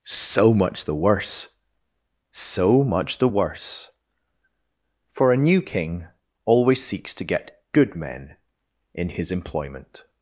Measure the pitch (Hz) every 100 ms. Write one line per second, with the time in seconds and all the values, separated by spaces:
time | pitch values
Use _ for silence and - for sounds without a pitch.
0 | - - - - 113 107 90 - - 76
1 | 92 101 - - - _ _ _ _ _
2 | _ _ _ - - - 92 127 139 90
3 | - - 127 101 82 - - - - _
4 | _ _ _ _ _ _ _ _ _ _
5 | _ - 131 127 147 185 180 98 80 87
6 | 85 _ _ _ - 120 123 131 - 92
7 | - - 90 87 - _ _ 151 139 85
8 | 73 62 69 - _ _ _ _ _ -
9 | 87 - 82 92 - 80 69 67 - -
10 | _ _